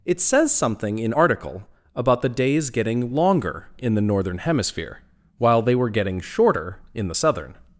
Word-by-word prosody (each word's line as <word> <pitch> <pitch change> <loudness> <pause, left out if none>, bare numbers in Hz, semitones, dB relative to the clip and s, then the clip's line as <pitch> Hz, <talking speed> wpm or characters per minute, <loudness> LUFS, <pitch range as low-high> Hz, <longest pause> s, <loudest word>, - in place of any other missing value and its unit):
It 180 0 -1
says 280 - +4
something 110 - -1
in 115 0 -2
article 115 - 0 0.3
about 125 0 +2
the 135 - 0
days 135 +4 0
getting 120 +2 -2
longer 175 +3 +1
in 115 -4 -1
the 105 - +1
Northern 95 -3 -1
Hemisphere, 150 - -3 0.4
while 120 -1 +4
they 125 +2 +2
were 125 -1 +1
getting 100 -4 -2
shorter 95 - 0 0.2
in 105 -4 -5
the 80 - -7
Southern." - - -1
120 Hz, 170 wpm, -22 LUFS, 105-150 Hz, 0.4 s, says